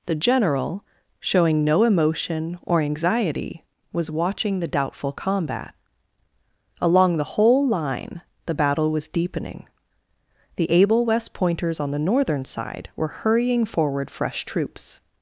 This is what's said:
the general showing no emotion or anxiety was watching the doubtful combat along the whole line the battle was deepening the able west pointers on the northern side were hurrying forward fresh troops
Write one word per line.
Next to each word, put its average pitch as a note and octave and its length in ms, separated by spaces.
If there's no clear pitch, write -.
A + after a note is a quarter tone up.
the E3+ 80
general E3 680
showing D#3+ 440
no D3+ 200
emotion E3 760
or E3 200
anxiety D#3+ 800
was D#3+ 180
watching F#3 480
the E3+ 80
doubtful C#3 440
combat D#3+ 640
along F3 360
the D3 200
whole B3+ 300
line D3+ 540
the D#3+ 80
battle D3+ 380
was D#3 160
deepening - 600
the - 160
able G3+ 360
west A3+ 280
pointers E3+ 460
on C#3+ 120
the D3 60
northern D#3+ 460
side - 520
were D#3 120
hurrying A#3+ 580
forward C#3 440
fresh - 360
troops - 540